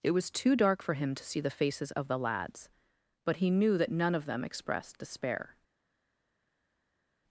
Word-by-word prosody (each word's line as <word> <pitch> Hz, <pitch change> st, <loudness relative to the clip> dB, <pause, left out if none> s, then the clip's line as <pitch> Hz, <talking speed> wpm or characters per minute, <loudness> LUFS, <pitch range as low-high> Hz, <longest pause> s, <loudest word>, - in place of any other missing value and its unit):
It -, -, +3 dB
was 180 Hz, +1 st, +1 dB
too 260 Hz, +2 st, +4 dB
dark 195 Hz, -6 st, +5 dB
for 170 Hz, -, -1 dB
him 140 Hz, -1 st, -2 dB
to -, -, -10 dB
see 150 Hz, -, -3 dB
the 140 Hz, -1 st, -1 dB
faces 145 Hz, 0 st, -1 dB
of 140 Hz, -1 st, -4 dB
the 130 Hz, -1 st, 0 dB
lads, 115 Hz, -3 st, -4 dB, 0.5 s
but 165 Hz, -, 0 dB
he 185 Hz, 0 st, +2 dB
knew 200 Hz, +1 st, +5 dB
that 170 Hz, -, +1 dB
none 170 Hz, +1 st, +2 dB
of 155 Hz, -3 st, -3 dB
them 125 Hz, -3 st, -4 dB
expressed -, -, -5 dB
despair. -, -, -6 dB
165 Hz, 180 wpm, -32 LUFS, 140-185 Hz, 0.5 s, dark